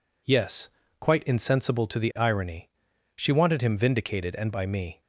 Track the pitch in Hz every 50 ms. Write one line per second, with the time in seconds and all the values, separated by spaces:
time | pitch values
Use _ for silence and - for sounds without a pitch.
0 | _ _ _ _ _ - 135 123 98 - - - - - _ _ _ _ _ _
1 | - - 160 156 - 143 127 113 - - 135 135 - - 127 120 113 104 - 120
2 | 107 117 - 113 117 117 107 101 92 87 82 82 - _ _ _ _ _ _ _
3 | _ _ _ - - - 143 147 170 170 165 135 123 117 107 98 117 127 131 117
4 | - - 107 98 87 90 90 - 110 110 98 98 95 95 101 98 90 80 - _
5 | _